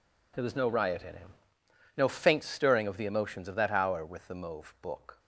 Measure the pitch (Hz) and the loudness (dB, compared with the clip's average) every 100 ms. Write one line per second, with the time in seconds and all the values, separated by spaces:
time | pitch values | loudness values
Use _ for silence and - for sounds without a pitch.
0 | _ _ _ - 120 120 123 113 98 87 | _ _ _ -6 -4 0 0 2 2 -2
1 | 87 82 90 - _ _ _ _ _ - | -8 -16 -18 -20 _ _ _ _ _ 0
2 | 135 - 180 156 - - 143 120 107 95 | 0 4 4 4 -2 0 4 4 2 -2
3 | 104 107 104 - 92 95 104 101 95 87 | -2 0 -2 -6 -6 0 2 2 2 0
4 | 78 87 - 90 85 78 - _ 92 69 | -6 -12 -10 -10 -8 -10 -14 _ -10 -10
5 | - - | -12 -20